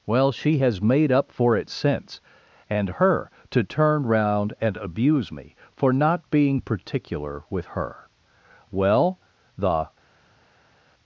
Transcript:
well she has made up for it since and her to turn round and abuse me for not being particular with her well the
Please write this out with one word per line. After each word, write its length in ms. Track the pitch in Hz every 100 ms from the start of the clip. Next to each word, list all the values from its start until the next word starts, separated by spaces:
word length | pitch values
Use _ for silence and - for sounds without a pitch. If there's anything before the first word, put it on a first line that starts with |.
well 260 | - 117 135
she 280 | - 151 151
has 240 | 131 95
made 300 | 107 139 151
up 200 | 131 -
for 240 | - 120 107
it 140 | 78
since 520 | - 143 95 - - _ _ _ _ _
and 200 | 104 98
her 440 | - 190 147 - _ _
to 120 | 127
turn 420 | 104 - 156 151
round 480 | 123 110 107 104 104 -
and 160 | 110 101
abuse 540 | 101 85 131 151 98
me 240 | 73 69 _ -
for 180 | - 135
not 360 | 131 151 175 _
being 320 | 147 143 139
particular 840 | - 110 - 135 - 78 73 71 -
with 180 | 95
her 460 | - - 65 - - _ _ _ _ - _
well 480 | 95 98 110 175 185 _ _ _ -
the 340 | 98 82 78 _ _ _ _ _ _ _ _ _ _ _